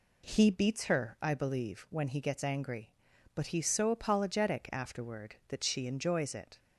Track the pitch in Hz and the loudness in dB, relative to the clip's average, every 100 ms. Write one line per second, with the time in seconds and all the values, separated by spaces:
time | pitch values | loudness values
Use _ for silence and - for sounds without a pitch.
0 | _ _ - - 214 185 202 214 - 156 | _ _ -2 6 6 6 0 0 0 2
1 | 107 - 156 143 139 131 113 87 - 156 | 0 -4 -2 0 0 -2 -4 -8 -8 -2
2 | 139 143 143 131 143 139 131 117 110 _ | -2 0 -2 -2 -2 -2 -4 -6 -10 _
3 | _ _ - - 147 170 - - 220 226 | _ _ -8 -6 -2 0 0 2 2 2
4 | - 202 202 208 214 143 - 131 123 - | 2 2 2 2 2 0 -4 -6 -6 -8
5 | 117 110 107 - _ 135 - - 123 135 | -8 -8 -12 -16 _ -4 -2 -2 -2 -2
6 | 170 170 143 110 90 - _ | 0 0 -2 -6 -12 -20 _